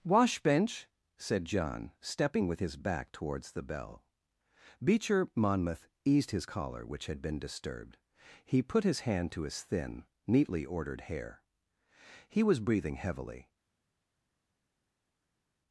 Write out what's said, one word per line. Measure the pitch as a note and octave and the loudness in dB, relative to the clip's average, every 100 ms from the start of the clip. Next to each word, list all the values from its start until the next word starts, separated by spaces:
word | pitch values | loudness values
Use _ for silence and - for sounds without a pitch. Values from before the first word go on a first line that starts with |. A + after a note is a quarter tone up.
"Washbench," | E3+ G#3+ B3 - D3+ C#3+ A3 - - _ _ | 4 6 6 4 4 4 4 -2 -16 _ _
said | _ - G2+ | _ -2 -2
John, | E2 G2+ D#2 A#1 A1+ _ | 2 0 0 -4 -10 _
stepping | - - C#3+ - F#2 | -12 -2 0 2 0
with | E2+ | 0
his | F2 D2 | -4 -4
back | G2 D#2+ B1 | -4 -4 -6
towards | - D2+ C#2 - | -8 -6 -4 -6
the | - | -10
bell. | C2 D2 G#1+ A1 _ _ _ _ _ _ - - | -8 -8 -8 -16 _ _ _ _ _ _ -20 -4
Beecher | C3 A3 - G3 F3+ - | 2 2 2 0 2 2
Monmouth | G#2 G2 F2 D#2+ _ _ - | 4 4 0 -4 _ _ 2
eased | C#3+ - | 2 2
his | F#2 | -4
collar, | - G#2 C#2 A#1+ A1+ | -4 -6 -6 -8 -10
which | C#2+ - | -10 -6
had | D2 | -6
been | D#2 D2+ | -4 -4
disturbed. | C2 - D2 A#1+ A1 - _ _ - - | -6 -8 -10 -10 -14 -20 _ _ -20 -20
He | _ C3 | _ 0
put | B2+ A3+ | 2 2
his | G#3 C#3+ | 2 0
hand | B2 F#2+ F2 | 0 0 0
to | E2+ | -4
his | D2 - | -6 -8
thin, | - F#2+ B1+ A#1 - _ - | -4 -4 -4 -10 -14 _ 2
neatly | B2+ C#3+ F2 C#2 | 2 4 -2 -2
ordered | E2+ C#2+ C2 | -4 -4 -8
hair. | - D#2 A1+ - _ _ _ _ _ _ - - _ | -8 -8 -8 -14 _ _ _ _ _ _ -20 -20 _
He | G#3 | 0
was | A3 C#3+ | 4 4
breathing | G#2+ G#2+ D#2+ C#2 | 4 2 2 -4
heavily. | G2 C2+ A#1 B1 - _ _ _ _ _ _ _ _ _ _ _ _ _ _ _ _ _ _ _ _ _ _ | -4 -4 -8 -12 -18 _ _ _ _ _ _ _ _ _ _ _ _ _ _ _ _ _ _ _ _ _ _